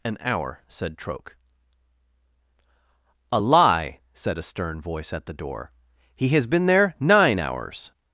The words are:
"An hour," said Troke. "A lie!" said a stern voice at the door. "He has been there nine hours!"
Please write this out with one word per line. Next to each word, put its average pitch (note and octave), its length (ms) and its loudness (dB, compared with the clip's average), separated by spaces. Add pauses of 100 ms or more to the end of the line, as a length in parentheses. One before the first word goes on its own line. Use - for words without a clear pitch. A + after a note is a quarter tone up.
"An A2 160 -4
hour," E2+ 480 -4
said D#2+ 300 -8
Troke. - 400 -10 (1900)
"A A#2 80 2
lie!" G#2 600 4 (140)
said E2 240 -4
a E2 40 -6
stern E2 380 -6
voice D#2+ 340 -8
at E2 120 -8
the D#2+ 80 -12
door. C2+ 380 -10 (440)
"He C3 140 0
has C#3 160 4
been F3 200 0
there F#3 340 4
nine D#3+ 380 4
hours!" B1+ 540 -8 (220)